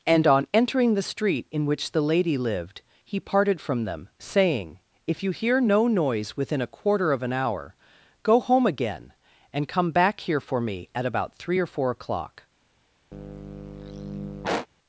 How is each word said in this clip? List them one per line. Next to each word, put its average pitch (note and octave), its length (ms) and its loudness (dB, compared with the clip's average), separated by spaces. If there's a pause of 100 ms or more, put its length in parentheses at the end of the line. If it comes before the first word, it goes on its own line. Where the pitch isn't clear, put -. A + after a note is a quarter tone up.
And E3 200 4
on C#3 280 6
entering A#3+ 420 4
the G3 80 0
street F#3 480 -2
in D3+ 140 0
which D3 260 -2
the D#3+ 100 2
lady D#3+ 360 2
lived, G2+ 440 -2 (220)
he G3 160 -4
parted G3 400 2
from A#2+ 240 -2
them, E2 260 -6 (100)
saying C3+ 580 0 (300)
"If E3 160 -2
you F#3+ 80 -2
hear A#3+ 280 0
no A3+ 280 4
noise C3+ 500 0
within C#3 240 -2
a A#2+ 80 -2
quarter F#3+ 420 0
of B2+ 120 0
an B2 80 -2
hour, A2+ 420 -2 (480)
go A3+ 180 4
home B3 280 2
again, G2 460 -4 (380)
and D3 160 -2
come F3 220 0
back F3 300 2
here D3+ 200 0
for B2+ 220 -2
me G2 320 -4
at B2 140 -2
about A2 280 -2
three F3+ 240 -2
or F3+ 80 0
four C3 240 -2
o'clock." - 540 -6 (2500)